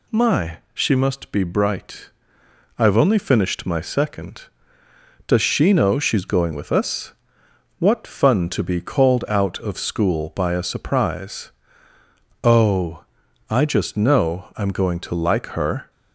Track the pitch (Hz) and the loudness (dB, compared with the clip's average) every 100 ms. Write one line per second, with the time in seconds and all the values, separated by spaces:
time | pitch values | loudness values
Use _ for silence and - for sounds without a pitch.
0 | _ 220 240 143 82 80 _ - - 131 | _ 0 2 2 -2 -8 _ -8 0 2
1 | 135 - - 104 90 101 101 98 - - | 0 -2 -6 -2 0 0 0 -2 -10 -20
2 | - _ _ _ _ _ _ - 110 101 | -20 _ _ _ _ _ _ 0 2 4
3 | 170 - - 120 92 - 95 82 - - | 2 0 2 0 2 -4 -4 -4 -2 -2
4 | 147 - 85 - - _ _ _ _ _ | -2 -6 -14 -14 -20 _ _ _ _ _
5 | _ _ - 117 - - 170 185 98 127 | _ _ 0 2 2 2 4 4 4 2
6 | - 107 - 92 85 73 - 165 - - | 0 -2 0 0 0 -4 -2 -2 -2 -8
7 | - _ _ _ _ _ _ _ 180 233 | -12 _ _ _ _ _ _ _ 0 0
8 | - - 139 107 85 - 90 90 - - | -6 2 2 4 0 -4 -2 -4 -2 2
9 | 135 123 - 104 98 - 113 92 - - | 4 2 0 0 0 -4 -8 -8 -8 0
10 | 101 80 80 - 90 90 87 - - 135 | 0 0 -4 -2 -2 -2 -4 -8 -2 0
11 | 98 82 95 - - _ _ _ _ _ | 0 -4 -10 -14 -16 _ _ _ _ _
12 | _ _ _ _ 120 117 110 95 87 85 | _ _ _ _ 4 4 4 2 -2 -6
13 | _ _ _ _ _ 113 147 113 - - | _ _ _ _ _ 0 2 0 0 0
14 | 113 139 82 87 - - 101 92 92 87 | 2 2 2 -4 -10 -6 -4 0 0 -2
15 | - 87 82 110 - - 78 117 - _ | -4 -2 0 -2 -4 -4 -2 -2 -8 _
16 | _ | _